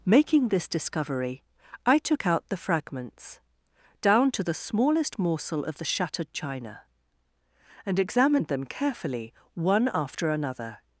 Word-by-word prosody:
Making 280 Hz, -, +6 dB
this 190 Hz, -5 st, 0 dB
discovery, 140 Hz, -5 st, -3 dB, 0.4 s
I 260 Hz, +5 st, +7 dB
took 305 Hz, -6 st, -1 dB
out 170 Hz, -2 st, +1 dB
the 195 Hz, -, -2 dB
fragments, 150 Hz, -, -5 dB, 0.6 s
down 230 Hz, +7 st, +6 dB
to 200 Hz, -, -2 dB
the 170 Hz, -2 st, -1 dB
smallest 285 Hz, -, 0 dB
morsel 165 Hz, -4 st, -1 dB
of 155 Hz, -1 st, -6 dB
the 165 Hz, -, -8 dB
shattered 165 Hz, -1 st, -2 dB
china, 130 Hz, -7 st, -7 dB, 1.0 s
and 195 Hz, -1 st, 0 dB
examined 250 Hz, -, +3 dB
them 135 Hz, -2 st, -2 dB
carefully 130 Hz, -, -4 dB, 0.2 s
one 200 Hz, +9 st, +2 dB
after 155 Hz, +2 st, -1 dB
another. 130 Hz, -7 st, -5 dB
170 Hz, 130 wpm, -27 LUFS, 140-235 Hz, 1.0 s, I